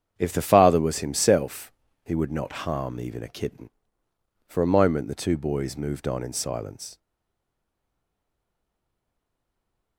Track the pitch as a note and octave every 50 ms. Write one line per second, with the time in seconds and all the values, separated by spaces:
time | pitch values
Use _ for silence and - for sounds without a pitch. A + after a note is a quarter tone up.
0 | _ _ _ _ F2+ F2 - F2 - - G#2 G2 F#2 F2+ E2+ E2+ D#2 D#2+ D#2 -
1 | D#2 D2 C#2+ - - - G#2 E2 C#2 C2+ - - - - _ _ _ _ _ _
2 | _ - E2+ D#2+ D#2 C#2+ D2+ D2+ - - - - - F2 D2+ C#2 C2+ B1+ B1 A#1+
3 | A#1+ B1 A1 A#1+ A1+ A#1 - - - C#2+ - - A#1+ A#1+ _ _ _ _ _ _
4 | _ _ _ _ _ _ _ _ _ _ - F2+ E2+ F2 F#2+ G2 G2 F2+ D#2+ D2
5 | A#1+ A#1 C#2+ - - F#2+ E2+ D2 C#2+ D2+ C#2+ C#2 C#2 B1+ C2 C#2+ D2 D2 D2 C2+
6 | - D2 B1+ B1+ B1 B1+ B1 - - C2 B1 A#1 G#1 G1+ G1+ - - - - _
7 | _ _ _ _ _ _ _ _ _ _ _ _ _ _ _ _ _ _ _ _
8 | _ _ _ _ _ _ _ _ _ _ _ _ _ _ _ _ _ _ _ _
9 | _ _ _ _ _ _ _ _ _ _ _ _ _ _ _ _ _ _ _